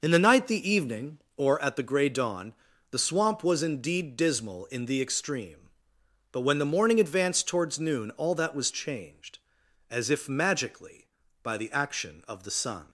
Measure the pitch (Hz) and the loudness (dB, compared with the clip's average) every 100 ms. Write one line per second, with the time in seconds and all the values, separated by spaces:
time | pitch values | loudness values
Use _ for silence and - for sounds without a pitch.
0 | 156 170 202 262 254 214 180 208 135 110 | 6 6 8 6 4 -2 2 0 0 -6
1 | 143 156 _ - 139 147 143 139 117 143 | -8 -14 _ 0 2 4 2 -2 -2 2
2 | 143 131 120 92 101 - _ _ _ 127 | 2 0 -2 -4 -12 -16 _ _ _ -4
3 | - 175 214 214 180 165 165 143 127 175 | 0 2 2 2 0 2 0 -2 -2 -2
4 | 160 123 165 120 110 90 - 127 120 135 | -4 0 0 0 -4 -10 -10 -8 -2 -2
5 | 131 - - 135 92 73 - _ _ _ | -2 -4 -4 -8 -8 -16 -20 _ _ _
6 | _ _ _ 127 127 147 147 170 226 226 | _ _ _ -2 2 2 2 4 4 4
7 | 175 185 180 165 - 175 165 139 160 135 | 4 2 2 0 0 0 0 -2 -2 -2
8 | 107 - 160 165 160 139 123 - - 127 | -4 -4 -2 0 -2 -2 -4 -4 -8 -8
9 | 85 73 - - _ _ _ _ _ 120 | -10 -18 -20 -20 _ _ _ _ _ -4
10 | 117 143 - 135 185 190 123 - - - | 0 -2 0 -2 0 0 -4 -10 -20 -20
11 | _ _ _ _ 117 107 110 143 143 - | _ _ _ _ -8 -6 -4 -2 -2 -4
12 | 85 76 - 101 98 - 127 95 - | -8 -12 -14 -12 -6 -4 -4 -6 -10